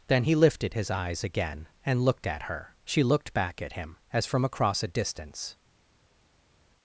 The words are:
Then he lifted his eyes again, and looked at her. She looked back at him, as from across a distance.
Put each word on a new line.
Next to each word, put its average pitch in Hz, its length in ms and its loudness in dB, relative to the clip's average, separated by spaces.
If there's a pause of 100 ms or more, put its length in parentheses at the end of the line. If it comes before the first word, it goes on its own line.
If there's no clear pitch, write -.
Then 127 160 4
he 156 120 4
lifted 151 380 4
his 107 160 -4
eyes 90 340 -4
again, 80 440 -4 (160)
and 123 200 0
looked 127 220 2
at 76 180 -4
her. - 400 -10
She 147 200 2
looked 131 300 2
back 90 280 -2
at 71 120 -8
him, 80 260 -10 (140)
as 117 140 0
from 127 180 2
across 113 380 0
a 107 60 -4
distance. - 720 -6 (1300)